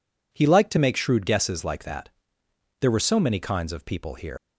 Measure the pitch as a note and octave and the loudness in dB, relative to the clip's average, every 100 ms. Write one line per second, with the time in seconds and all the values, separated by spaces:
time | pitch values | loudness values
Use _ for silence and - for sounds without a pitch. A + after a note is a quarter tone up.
0 | _ _ _ - D3 F#3 G#3 D#3+ C3+ - | _ _ _ 2 6 6 4 2 2 0
1 | - A#2+ F#2+ G#2 - E2+ E2+ D2+ - C#2+ | 0 0 2 -2 -2 -4 -6 -8 -8 -12
2 | - _ _ _ _ _ _ _ C3 A2+ | -14 _ _ _ _ _ _ _ 0 2
3 | - A3 C#3+ G2+ - F#2+ E2 E2 - F2+ | 2 2 2 -2 -2 -4 -4 -10 -8 -8
4 | D#2+ C2 D#2+ C2 _ | -8 -10 -12 -12 _